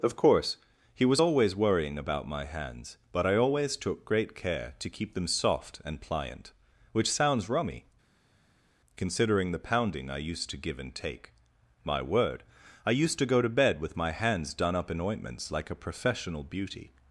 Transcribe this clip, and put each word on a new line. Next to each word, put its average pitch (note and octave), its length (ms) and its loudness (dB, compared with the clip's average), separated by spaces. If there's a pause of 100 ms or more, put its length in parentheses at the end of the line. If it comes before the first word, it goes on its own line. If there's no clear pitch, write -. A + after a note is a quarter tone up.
Of A#2+ 120 0
course G#2+ 420 4 (360)
he - 120 4
was C3+ 160 6
always C#3 360 6
worrying F2 440 2
about C#2+ 280 -4
my C#2+ 180 -6
hands; C#2 520 -10 (160)
but F2 140 2
I F#2+ 80 4
always C#3 420 2
took - 280 -4
great G#2+ 280 0
care D2 460 -4
to - 100 -8
keep - 260 -6
them F2+ 120 -2
soft - 580 0
and D2+ 160 -6
pliant. C#2+ 520 -6 (400)
Which A2+ 180 2
sounds C3 380 0
rummy, A#2+ 380 -4 (1080)
considering F#2+ 560 2
the D#2+ 120 -4
pounding F2 460 -2
I C#2 80 -6
used D#2+ 320 -6
to D2 80 -10
give C#2 220 -6
and B1+ 140 -10
take. - 400 -10 (500)
My C#2+ 180 0
word, D#2 400 0 (420)
I A2 80 2
used D3+ 280 2
to C3+ 80 2
go B2 160 4
to A#2 60 0
bed A#2 300 2
with D#2 160 -6
my E2 140 0
hands F2+ 460 -2
done F2 180 0
up F2+ 160 -2
in E2+ 100 -4
ointments E2+ 520 -6
like D#2 180 -4
a D#2+ 60 -6
professional E2+ 680 -4
beauty! - 500 -8 (160)